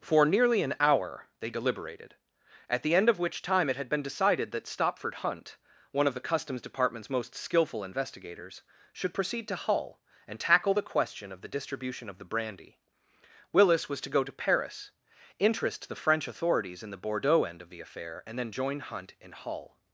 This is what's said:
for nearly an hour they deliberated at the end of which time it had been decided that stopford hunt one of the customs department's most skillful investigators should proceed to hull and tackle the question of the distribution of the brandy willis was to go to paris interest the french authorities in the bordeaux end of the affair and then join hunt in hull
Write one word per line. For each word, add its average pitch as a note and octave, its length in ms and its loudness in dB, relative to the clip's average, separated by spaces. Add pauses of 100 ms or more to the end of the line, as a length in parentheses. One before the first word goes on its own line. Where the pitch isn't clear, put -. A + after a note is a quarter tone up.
for D3+ 240 6
nearly A3 380 4
an C3+ 160 -2
hour G2+ 480 2 (140)
they A#2 100 -6
deliberated G#2+ 640 -4 (540)
at B2 140 0
the D#3 120 2
end G#3 140 6
of F#3+ 100 2
which E3+ 240 -2
time F3 260 2
it B2+ 60 0
had C3 140 -6
been D3 140 0
decided C3+ 500 0
that A#2 140 -4
stopford - 600 -4
hunt F#2 320 -6 (340)
one C#3+ 160 4
of C3+ 60 4
the A#2+ 80 -6
customs D3+ 400 -2
department's A#2 480 -2
most B2+ 260 -2
skillful D3 480 2
investigators F#2 760 -8 (320)
should - 220 -4
proceed G#3+ 340 -4
to F#3+ 60 -4
hull D#3+ 440 -2 (280)
and A2 120 -10
tackle F3+ 360 4
the G3+ 100 4
question A#2 480 -2
of F#2+ 120 -12
the G#2+ 60 -12
distribution B2+ 600 -6
of F#2 100 -12
the G2+ 60 -12
brandy G#2+ 540 -6 (760)
willis E3+ 360 6
was C#3 120 -4
to - 80 -8
go C#3 160 4
to - 80 -10
paris - 580 -2 (480)
interest G3 480 0
the A#2+ 80 -8
french D#3 320 0
authorities A2+ 560 0
in G#2+ 80 -10
the G2 60 -8
bordeaux G#2+ 480 2
end E2+ 160 -8
of E2+ 80 -16
the F2 120 -14
affair E2 460 -10
and A#2 100 -8
then A#2+ 140 -4
join C3+ 300 -4
hunt G2 400 -10
in F#2 100 -18
hull F2+ 460 -10 (160)